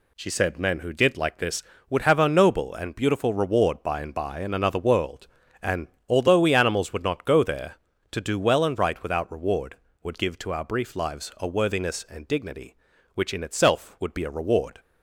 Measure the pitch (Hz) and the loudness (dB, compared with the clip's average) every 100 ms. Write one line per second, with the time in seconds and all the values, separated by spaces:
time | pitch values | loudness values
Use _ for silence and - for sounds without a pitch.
0 | _ - 98 - 92 76 95 85 85 78 | _ -12 -8 0 0 0 -2 -2 -6 0
1 | 135 - 78 - 85 - - - _ 131 | 0 2 -4 -4 -6 -6 -12 -20 _ 0
2 | 151 151 151 160 190 120 65 - 87 - | 4 4 6 6 6 4 -6 -8 -10 -2
3 | 135 135 123 101 95 113 95 73 80 73 | 0 2 0 0 2 4 4 2 -4 -4
4 | 76 76 73 73 98 98 98 92 104 113 | -4 -6 -6 -6 -4 0 0 0 2 2
5 | 71 69 - _ _ _ 95 90 78 _ | 0 -10 -20 _ _ _ -4 -4 -6 _
6 | _ 127 127 180 170 131 120 104 90 95 | _ 2 6 4 6 4 4 2 -2 -4
7 | 92 85 - 156 123 69 69 - _ _ | -4 -4 2 2 2 -4 -8 -14 _ _
8 | _ - 107 104 104 139 160 120 87 82 | _ -8 -4 -2 2 2 0 0 -2 -2
9 | 87 87 85 80 90 90 67 - _ _ | -4 -4 -4 -6 -2 -2 -4 -16 _ _
10 | 87 82 92 85 101 80 78 117 120 92 | -12 -4 -4 -4 -8 -6 -4 -6 -6 -4
11 | 80 73 - - 92 95 107 98 87 - | -6 -6 -14 -8 -4 -2 0 0 -4 -6
12 | - 78 76 151 117 - - _ _ _ | -12 -16 -6 -6 -4 -14 -16 _ _ _
13 | _ - 92 87 82 - 151 82 - _ | _ -6 -6 -6 -8 2 2 2 -6 _
14 | 87 92 78 73 82 110 65 - _ _ | -8 -6 -6 -6 0 0 0 -14 _ _